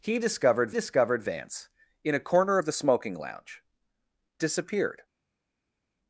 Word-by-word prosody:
He 225 +2 -1
discovered 210 - +2
discovered 230 -2 +1
Vance - - -8 0.3
in 150 -2 +1
a 140 - 0
corner 190 +2 +3
of 185 - +1
the 155 - -2
smoking - - +1
lounge. - - -13 0.7
Disappeared. 170 +6 -2
185 Hz, 120 wpm, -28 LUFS, 155-215 Hz, 0.7 s, corner